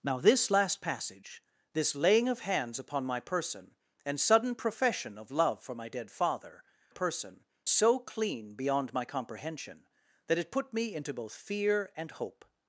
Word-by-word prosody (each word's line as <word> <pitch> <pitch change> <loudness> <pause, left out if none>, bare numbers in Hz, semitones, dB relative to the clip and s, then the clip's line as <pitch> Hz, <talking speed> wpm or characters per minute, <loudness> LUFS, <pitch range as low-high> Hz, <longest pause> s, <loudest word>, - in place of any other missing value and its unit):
Now 135 -2 0
this 225 - +6
last 200 -3 +4
passage, - - -6 0.3
this 155 -1 +2
laying 205 - +6
of 250 -1 -1
hands 130 -11 -1
upon 135 0 -4
my 125 -1 -2
person 160 - -4 0.3
and 140 0 -3
sudden 225 - +6
profession 225 - -1
of 110 0 -14
love 165 +4 +2
for 125 - -9
my 115 -1 -9
dead 115 -3 -8
father, - - -3 0.3
person - - -4 0.2
so 235 +4 +7
clean 205 - -5
beyond 135 0 -1
my 125 -1 -1
comprehension 130 +4 -8 0.4
that 165 - +3
it 175 - -3
put 270 -1 -3
me 225 -1 -2
into 145 -2 -5
both 110 -4 -8
fear 205 -1 0
and 160 -1 -8
hope. - - -9
160 Hz, 165 wpm, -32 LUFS, -, 0.4 s, so